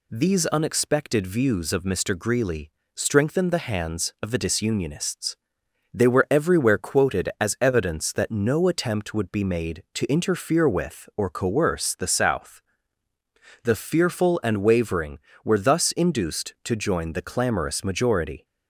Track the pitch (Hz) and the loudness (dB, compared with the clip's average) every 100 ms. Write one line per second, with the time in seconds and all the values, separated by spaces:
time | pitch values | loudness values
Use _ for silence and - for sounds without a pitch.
0 | _ 113 170 196 160 151 156 - - 147 | _ -2 2 2 2 0 0 -2 0 -2
1 | - 113 92 107 135 98 80 95 95 92 | 2 -2 0 -2 0 0 0 -2 -2 -2
2 | - 90 110 120 101 78 76 _ _ - | -2 -2 0 0 0 -4 -10 _ _ -8
3 | - 147 151 - 180 170 - 95 82 82 | 2 4 4 0 0 -2 -2 -2 -2 -4
4 | - _ 107 120 92 - 107 110 80 73 | -6 _ -6 -2 -2 0 0 -2 -4 -6
5 | - - - - _ _ _ _ _ 95 | -10 -8 -10 -12 _ _ _ _ _ 2
6 | 123 127 - 147 156 180 113 101 - 139 | 4 4 4 2 4 4 4 2 2 2
7 | 135 95 - - 104 - 131 123 95 80 | 2 2 -4 -2 -4 0 2 2 0 -4
8 | - - - 110 101 151 185 175 123 107 | -4 -4 -2 -2 0 2 0 0 -4 -4
9 | - 107 95 104 98 85 82 80 _ - | -4 -4 -4 -2 -2 -2 -4 -8 _ -8
10 | - 156 185 170 - 160 156 87 69 - | -2 0 0 -4 0 2 2 0 -4 -12
11 | - - 95 - 95 92 156 80 - - | -12 -6 -6 -2 -2 0 0 0 -6 -4
12 | 90 - 92 67 - - _ _ _ _ | -4 0 2 0 -8 -20 _ _ _ _
13 | _ _ _ _ - - 117 110 - 156 | _ _ _ _ -20 -6 -2 -2 0 2
14 | 165 - 180 175 113 107 104 117 113 92 | 2 2 0 2 0 2 4 4 2 -2
15 | 76 69 _ - - 107 107 165 - - | -4 -12 _ -10 0 2 4 2 0 0
16 | 175 131 82 - - _ - 117 104 87 | 0 2 -2 -4 -10 _ -6 -4 0 -2
17 | 82 82 - - 123 101 73 - 98 90 | -2 -6 -6 -2 0 0 -2 -4 -4 0
18 | 123 98 80 69 _ _ | 0 2 -2 -8 _ _